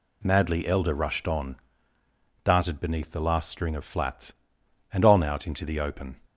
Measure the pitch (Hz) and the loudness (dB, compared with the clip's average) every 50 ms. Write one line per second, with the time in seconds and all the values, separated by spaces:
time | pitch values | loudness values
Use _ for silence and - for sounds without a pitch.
0 | _ _ _ _ - 92 95 98 95 82 85 85 - 82 90 95 85 85 73 69 | _ _ _ _ 0 2 4 4 4 2 0 -2 0 0 0 0 2 0 0 -2
1 | 76 73 - - - 90 80 76 69 67 65 - _ _ _ _ _ _ _ _ | -2 -4 -4 -6 -4 -2 -4 -2 -4 -6 -10 -14 _ _ _ _ _ _ _ _
2 | _ _ _ _ _ _ _ _ _ - 92 90 85 87 78 69 - 80 82 80 | _ _ _ _ _ _ _ _ _ 4 4 4 2 0 -6 -6 -4 -4 -4 -4
3 | 76 - - 80 78 82 82 82 - - - - 90 82 78 73 - - - 85 | -6 -6 -6 -4 -2 0 0 0 -2 -4 -6 -6 -4 -4 -4 -6 -8 -6 -6 -4
4 | 71 65 - - - - - _ _ _ _ _ _ _ _ _ _ _ - 95 | -4 -4 -6 -10 -18 -18 -18 _ _ _ _ _ _ _ _ _ _ _ -2 6
5 | 95 110 104 95 78 76 73 73 - 85 76 - 78 73 80 73 73 73 - - | 8 8 8 8 6 0 -2 -4 -6 -8 -8 -6 -6 -6 -4 -4 -4 -4 -6 -8
6 | 69 67 67 - _ _ _ | -12 -14 -14 -16 _ _ _